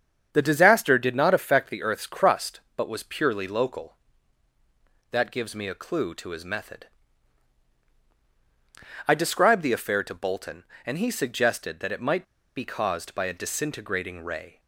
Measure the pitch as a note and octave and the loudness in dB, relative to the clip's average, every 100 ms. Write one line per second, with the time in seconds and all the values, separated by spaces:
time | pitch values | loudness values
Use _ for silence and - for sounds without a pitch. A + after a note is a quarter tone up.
0 | _ _ _ D3 C#3+ D3 F#3 A3+ - B2+ | _ _ _ 0 2 6 8 8 6 4
1 | B2+ B2 D#3+ F#3 - C3+ - G#2+ G#2 G#2 | 4 2 2 2 4 2 2 -6 -4 -4
2 | - - F#3 A2 - - _ - G#2+ G#2+ | -8 2 4 4 -4 -14 _ -6 -6 -6
3 | - - D3 G#2 F#2 G#2+ B2+ - D#2 _ | -10 -2 0 0 -4 -2 -2 -4 -14 _
4 | _ _ _ _ _ _ _ _ _ _ | _ _ _ _ _ _ _ _ _ _
5 | _ A#2+ A#2 B2 A2 G#2+ G2 F2+ - E3+ | _ -2 0 -2 -6 -6 -6 -8 -6 -4
6 | F#2+ D#2+ F#2 E2 F2+ G#2 - - - _ | -4 -6 -10 -10 -8 -8 -8 -20 -20 _
7 | _ _ _ _ _ _ _ _ _ _ | _ _ _ _ _ _ _ _ _ _
8 | _ _ _ _ _ _ _ - - - | _ _ _ _ _ _ _ -20 -20 -6
9 | - D3+ E3 - G3 A3 D3+ G#2+ - G2+ | 0 2 0 4 6 6 2 0 0 -2
10 | G2 F#2 F#2+ F#2+ - E2 _ - - D3+ | -2 -6 -4 -4 -8 -14 _ -14 -8 -4
11 | A#3+ A3 C3 - A#2+ - F2+ D#2+ F#2+ G2 | -4 -2 -4 2 2 2 -10 -8 -8 -4
12 | B2+ F3 - _ _ - A#2+ - G#2+ E2+ | -2 -2 -4 _ _ -12 -10 -2 -2 -2
13 | - - F#2 F2 - - D3+ A2+ G#2 F#2 | -6 -6 -4 -4 -6 -4 -6 -6 -4 -4
14 | F2+ F2+ E2 D#2+ F2 _ | -4 -10 -8 -8 -10 _